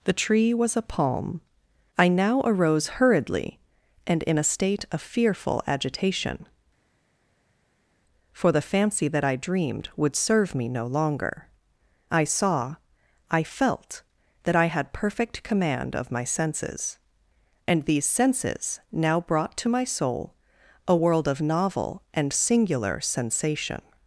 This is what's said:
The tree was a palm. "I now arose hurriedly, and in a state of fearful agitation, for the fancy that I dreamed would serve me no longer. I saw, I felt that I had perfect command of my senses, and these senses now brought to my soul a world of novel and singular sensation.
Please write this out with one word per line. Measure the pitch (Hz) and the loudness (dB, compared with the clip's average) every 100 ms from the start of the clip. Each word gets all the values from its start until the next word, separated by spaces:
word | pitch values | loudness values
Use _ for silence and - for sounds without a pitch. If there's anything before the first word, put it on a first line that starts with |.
The | - | -2
tree | 185 - 214 226 | -2 2 4 4
was | 233 233 | 2 0
a | 233 | 0
palm. | - - 139 - - 170 _ _ _ _ _ | -4 0 0 0 -4 -8 _ _ _ _ _
"I | - 180 | 4 4
now | 180 196 262 | 6 4 2
arose | 233 196 165 156 - - | 2 2 4 2 0 4
hurriedly, | 254 185 113 80 - - _ _ _ _ - | 6 6 2 -4 -4 -12 _ _ _ _ -2
and | 170 | 0
in | - 156 | 2 2
a | 156 | 0
state | - 190 202 - | 0 -2 -2 -4
of | 165 | -8
fearful | - - 233 175 - - - | -4 0 0 0 -2 -2 -2
agitation, | 139 135 - 190 180 - - - _ _ _ _ _ _ _ _ _ _ _ _ _ _ _ _ _ _ | -2 -4 -2 -4 -2 -6 -8 -14 _ _ _ _ _ _ _ _ _ _ _ _ _ _ _ _ _ _
for | - 180 | 0 4
the | 151 - | 4 2
fancy | 196 208 - 147 | 0 0 0 0
that | 151 | 0
I | 139 | 0
dreamed | 131 175 185 147 107 - - | -2 -2 -2 -2 -4 -10 0
would | 147 | 0
serve | - - 220 190 | 0 2 2 2
me | 131 117 | -2 -4
no | 123 | -4
longer. | 117 143 156 143 - - - _ _ _ _ _ _ | -2 0 0 0 -4 -6 -18 _ _ _ _ _ _
I | 165 | 0
saw, | 151 - 202 151 123 160 _ _ _ _ _ | 0 0 0 0 -4 -10 _ _ _ _ _
I | 165 | -2
felt | 156 - 262 - _ - _ _ _ _ | -2 0 0 0 _ -20 _ _ _ _
that | - 170 | 0 2
I | 170 | 2
had | 160 135 | 0 -6
perfect | - 208 - 233 - | -4 -4 -2 -6 -6
command | - 202 170 123 127 - | -2 0 2 0 -4 -4
of | - | -4
my | 120 123 | -4 -4
senses, | - 160 147 - - - - _ _ _ _ _ _ - | -2 -2 -2 -8 -8 -10 -12 _ _ _ _ _ _ 0
and | 170 139 | 0 2
these | 147 - | 0 0
senses | - 262 254 - - - - _ | 2 2 2 -4 -6 -8 -10 _
now | 160 160 165 | -2 0 0
brought | 170 156 160 - | 0 -2 -2 -4
to | 240 | -2
my | 247 | -2
soul | 254 - 135 120 - _ _ _ _ _ - | -2 -2 -2 -4 -8 _ _ _ _ _ 2
a | |
world | 175 170 165 143 | 4 4 2 0
of | 139 | 0
novel | 151 160 190 147 - - _ | 0 2 0 -2 -4 -8 _
and | - 143 | -2 -2
singular | - - 240 208 135 98 65 | 0 2 2 2 0 -2 -4
sensation. | - - 117 - 156 151 - - _ _ | -4 -4 -4 -2 -2 -4 -6 -10 _ _